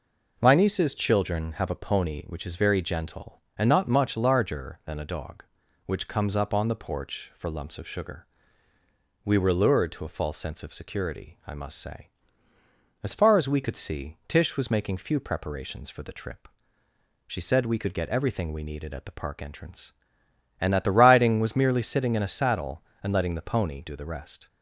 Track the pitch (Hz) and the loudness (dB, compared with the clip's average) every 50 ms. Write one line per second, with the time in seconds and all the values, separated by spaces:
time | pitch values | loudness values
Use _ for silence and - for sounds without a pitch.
0 | _ _ _ _ _ _ _ _ 113 123 139 160 202 208 - - 170 143 - - | _ _ _ _ _ _ _ _ 6 6 8 8 6 4 4 2 0 0 0 -2
1 | - - 117 101 90 - 85 82 80 80 80 - 98 87 90 - - - 104 98 | 2 2 4 4 4 0 -2 -4 -4 -6 -2 -4 -2 -2 -2 -6 0 0 2 2
2 | 90 80 76 73 - - 85 82 - 87 85 - 104 104 101 95 87 - 90 82 | 2 0 -4 -6 -8 -10 -10 -8 -6 -8 -2 2 2 2 2 2 0 0 -2 -2
3 | 80 78 - 80 - - - _ _ _ _ - 107 117 143 180 185 - 120 139 | -4 -6 -10 -12 -14 -14 -18 _ _ _ _ 0 4 4 4 4 4 4 2 2
4 | 135 123 - 113 113 127 135 127 113 - 78 71 65 65 - _ _ - 76 73 | 2 2 -2 0 2 2 2 2 0 -2 -4 -8 -8 -10 -12 _ _ -8 -6 -6
5 | 76 76 90 76 69 - - - - _ _ _ _ _ _ _ _ - 95 92 | -6 -6 -6 -8 -8 -10 -16 -18 -20 _ _ _ _ _ _ _ _ -4 -4 -4
6 | - - - 110 104 101 95 104 104 - - 104 107 113 113 - - - 78 69 | -4 -4 0 0 0 2 2 0 0 0 0 0 0 0 -2 -4 -4 -6 -4 -4
7 | 69 - - - - - _ _ - 85 78 76 71 76 - - 82 - - 90 | -4 -8 -10 -14 -14 -18 _ _ -6 -4 -4 -4 -6 -6 -8 -10 -10 -10 -8 -8
8 | 82 - - - _ _ _ _ _ _ _ _ _ _ _ _ _ _ _ _ | -8 -8 -12 -14 _ _ _ _ _ _ _ _ _ _ _ _ _ _ _ _
9 | _ _ _ _ _ 101 104 101 92 95 87 90 98 123 143 120 90 80 - - | _ _ _ _ _ 2 4 4 4 4 4 4 4 4 4 4 2 0 -4 -8
10 | 78 78 - - 87 76 73 - - 78 78 - - 76 - - - - - 104 | -10 -10 -4 -4 -4 -2 -2 -4 -6 -6 -6 -6 -10 -10 -10 -12 -12 -6 -4 -4
11 | 92 85 76 50 50 - - _ _ - 73 71 71 71 - - - 76 - - | -4 -4 -6 -8 -12 -16 -20 _ _ -12 -10 -8 -8 -8 -8 -8 -8 -8 -12 -14
12 | - _ _ _ _ _ _ _ _ _ _ _ _ _ _ _ _ _ _ _ | -18 _ _ _ _ _ _ _ _ _ _ _ _ _ _ _ _ _ _ _
13 | - 101 - - 208 226 214 190 135 131 143 139 135 - - - - - 78 71 | -6 -6 2 4 6 6 6 6 4 2 0 0 -2 -2 -2 -2 -2 -2 -4 -4
14 | 67 76 - _ _ - - 160 170 - - - 131 - 117 107 - - 95 90 | -6 -10 -14 _ _ 2 2 2 2 2 -2 -4 -2 0 0 -2 0 -2 -6 -6
15 | - - 151 143 - - 90 - - 80 73 69 65 - - - 67 - - - | -4 -2 -4 -2 -2 -4 -6 -4 -4 -8 -8 -8 -8 -10 -10 -12 -12 -12 -12 -12
16 | 73 - - - - - - _ _ - _ _ _ _ _ _ _ _ _ _ | -12 -12 -12 -12 -12 -14 -14 _ _ -20 _ _ _ _ _ _ _ _ _ _
17 | _ _ _ _ _ _ - 90 - - 131 131 123 117 117 110 - 98 90 - | _ _ _ _ _ _ -6 -4 0 2 2 2 2 2 -2 0 -2 -4 -2 -2
18 | 82 78 107 131 139 127 - - 87 80 76 78 76 76 76 73 71 76 71 65 | -4 -2 -2 0 0 -2 -2 -2 -4 -4 -4 -6 -6 -6 -8 -8 -8 -8 -10 -10
19 | _ - _ - - 73 71 - 71 73 71 - - - - - - - _ _ | _ -12 _ -8 -8 -8 -6 -8 -12 -12 -12 -14 -14 -14 -12 -14 -14 -14 _ _
20 | _ _ _ _ _ _ _ _ _ _ _ _ 92 95 98 95 - 98 92 110 | _ _ _ _ _ _ _ _ _ _ _ _ 0 2 2 2 2 4 6 8
21 | 123 127 127 123 120 113 113 110 110 110 - 131 135 131 127 123 117 - - 139 | 10 10 10 8 6 4 4 2 0 0 2 2 2 2 2 0 0 0 0 0
22 | 127 123 113 107 101 95 - - 139 127 113 90 73 67 71 - _ _ _ _ | 0 0 0 0 0 0 0 0 2 0 0 0 -2 -8 -8 -10 _ _ _ _
23 | - 101 98 98 87 87 85 82 - - - 117 104 80 71 69 71 - 73 73 | -4 0 0 2 2 0 -2 -4 -4 -2 0 0 0 0 -4 -8 -10 -10 -10 -10
24 | 73 80 82 80 - - - - - _ _ _ | -8 -8 -8 -8 -8 -12 -14 -14 -16 _ _ _